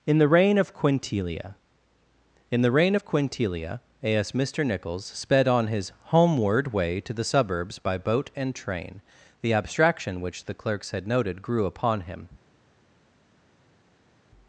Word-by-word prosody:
In 150 0 +5
the 150 -1 +7
Reign 185 +6 +6
of 195 - +1
Quintilia 100 - -2 1.0
In 120 0 +2
the 120 - +4
Reign 170 +9 +5
of 205 0 +1
Quintilia 120 - -2 0.2
A 110 0 0
S 105 0 -1
Mister 135 +4 -1
Nichols 95 - -4
sped 135 -1 +2
on 120 -3 +3
his 105 -4 -4
homeward 140 -7 +3
way 90 0 -1
to 125 - -8
the 115 0 -4
suburbs 100 -6 0
by 95 -1 -2
boat 110 +9 -1
and 130 -2 -4
train, 95 -1 -8 0.4
the 115 -1 0
abstraction 110 - +1
which 90 -1 -8
the - - -8
clerks 105 -3 -5
had 95 -3 -6
noted 105 -6 -1
grew 115 -2 -1
upon 110 +2 -2
him. - - -14
115 Hz, 150 wpm, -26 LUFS, 95-135 Hz, 1.0 s, the